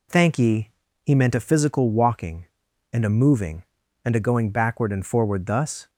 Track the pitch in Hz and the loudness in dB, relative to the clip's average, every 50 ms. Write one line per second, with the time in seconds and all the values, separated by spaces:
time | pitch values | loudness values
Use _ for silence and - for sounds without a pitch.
0 | _ _ - 175 175 165 - - 123 113 110 110 107 _ _ _ _ _ _ _ | _ _ 2 2 2 2 2 2 2 2 2 0 -4 _ _ _ _ _ _ _
1 | _ - 143 135 127 123 127 120 - - 160 156 147 147 - 139 131 117 107 113 | _ 2 2 4 4 2 0 -2 0 0 0 2 2 0 0 0 0 0 2 2
2 | 120 120 113 - - 85 80 85 87 _ _ _ _ _ _ _ _ _ - 120 | 2 2 0 -2 -8 -10 -10 -12 -16 _ _ _ _ _ _ _ _ _ -4 -2
3 | 113 104 104 113 131 147 147 110 98 80 78 85 - _ _ _ _ _ _ _ | 0 0 2 2 4 4 2 2 -2 -8 -8 -12 -16 _ _ _ _ _ _ _
4 | _ 120 113 113 98 123 120 120 113 104 101 117 113 113 - - 120 104 101 95 | _ -2 -2 0 0 0 0 0 -2 -2 -2 -2 -2 -2 -2 -4 -4 -4 -4 -6
5 | 92 - - 120 113 104 101 95 90 107 107 123 156 147 - - - _ _ | -6 -2 -2 -2 0 0 -2 -4 -4 -2 -2 -2 -2 -4 -8 -14 -16 _ _